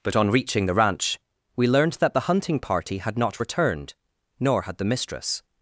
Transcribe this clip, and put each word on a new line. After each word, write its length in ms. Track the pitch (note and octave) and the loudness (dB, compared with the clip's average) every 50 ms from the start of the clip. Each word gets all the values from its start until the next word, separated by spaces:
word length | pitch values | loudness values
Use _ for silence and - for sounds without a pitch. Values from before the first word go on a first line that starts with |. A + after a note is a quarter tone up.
| _ | _
But 120 | G2+ - | 0 2
on 160 | - G#2+ G2+ | 2 4 4
reaching 340 | G#2+ C3 B2 - - A2 G2 | 2 2 0 0 -2 0 0
the 100 | F#2 F2+ | 2 2
ranch 440 | G#2 A2 G#2 F#2 - - - - - _ _ _ _ _ _ _ | 4 2 2 2 -2 -4 -6 -6 -8 _ _ _ _ _ _ _
we 120 | - B2 B2 | 0 2 4
learned 260 | B2 C#3 D3+ E3 - | 4 4 4 2 2
that 200 | - E3+ C#3+ - | 0 0 0 2
the 140 | C3 - - | 0 0 2
hunting 300 | F3+ G3 - - D#3+ B2+ | 0 0 0 0 -4 -4
party 400 | - - F#2+ F2 - - G2 F#2+ | -2 -2 -2 -2 -2 -4 -8 -6
had 200 | - A2 G#2 A#2 | -6 -4 -2 -2
not 240 | A#2+ G#2 - - | -2 -2 -2 -6
returned, 560 | A#2 - - - E3 B2+ F2 D2 C#2+ - - _ _ _ _ _ _ _ _ _ | -6 -4 -2 0 0 0 0 -2 -8 -14 -16 _ _ _ _ _ _ _ _ _
nor 240 | B2 C#3 B2+ G2 - | 0 0 0 0 -2
had 140 | F#2+ F#2 | -4 -6
the 80 | - G2 | -4 -2
mistress. 560 | G2+ B2 B2 - - - B1+ - - - - _ _ _ _ | -2 0 -2 -4 -8 -10 -10 -8 -8 -8 -8 _ _ _ _